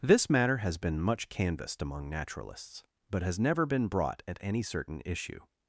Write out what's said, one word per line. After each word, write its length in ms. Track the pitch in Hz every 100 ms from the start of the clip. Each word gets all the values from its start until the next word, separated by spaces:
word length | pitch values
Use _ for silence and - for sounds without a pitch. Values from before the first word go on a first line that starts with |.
This 280 | 131 240 -
matter 260 | 139 123 131
has 220 | 104 82
been 200 | 87 78
much 300 | 90 117 -
canvassed 500 | - 92 80 - -
among 300 | 71 71 71
naturalists, 720 | 78 73 - 50 - - - _ _ _
but 100 | 95
has 160 | 90 90
never 300 | 127 165
been 220 | 151 135 110
brought 360 | 95 73 -
at 120 | - 87
any 220 | 101 113
certain 400 | 107 85 - 78
issue.' 380 | - 87 - - - _